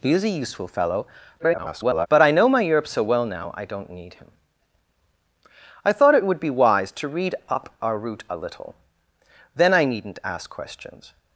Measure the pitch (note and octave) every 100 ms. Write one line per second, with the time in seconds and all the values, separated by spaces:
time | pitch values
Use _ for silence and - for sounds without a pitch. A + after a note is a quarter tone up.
0 | C3 F3 G#3+ F3 A#2+ - F#2 - F2 F#2+
1 | - - - _ D#3+ E3+ - - A#2 A#2+
2 | - D3+ D3+ D#3 A#3+ C4 F#3 D3+ D3 -
3 | G#2+ A#2+ A#2 F2 F#2+ - G2 G2+ - F2+
4 | F2 - - _ _ _ _ _ _ _
5 | _ _ _ _ _ _ - - - G#3
6 | C#4+ D4 G3 E3+ D#3 B2+ A#2+ G2 G2 -
7 | C#3+ D#3 F#3 - - - - _ A2+ A2
8 | A2+ G#2+ - E2+ F2 - - - _ _
9 | _ _ _ _ _ C3+ F3 F#3 C#3 A2+
10 | G#2 F2+ F#2+ F2 - - C#2+ - - -
11 | - _ _